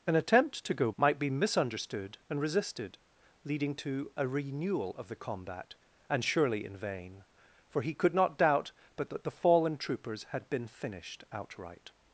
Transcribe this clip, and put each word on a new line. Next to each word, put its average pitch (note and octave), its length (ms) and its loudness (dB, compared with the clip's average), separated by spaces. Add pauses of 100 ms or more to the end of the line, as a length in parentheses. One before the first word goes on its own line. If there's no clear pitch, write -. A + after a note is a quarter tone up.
An E3 80 2
attempt A#3+ 500 4
to - 80 -2
go B2+ 240 2
might C#3+ 220 4
be C#3+ 100 0
misunderstood B2 880 -2 (120)
and C#3+ 120 -2
resisted, D3+ 560 -4 (460)
leading C#3+ 320 -2
to C#3 400 -6
a C#3 120 -2
renewal C#3 680 -2
of A#2+ 120 -10
the - 60 -6
combat, F#2 600 -10 (340)
and C3 140 0
surely A#2 420 2
in G2 120 -10
vain, F#2+ 480 -8 (440)
for D3 120 0
he D3 120 -4
could E3 220 2
not F3+ 240 2
doubt D3+ 320 4 (240)
but C#3+ 140 -4
that - 160 -8
the D3+ 60 -2
fallen E3 460 6
troopers A#2+ 540 -6
had B2 180 -6
been A#2+ 180 -2
finished - 680 -10
outright. F2+ 580 -12 (220)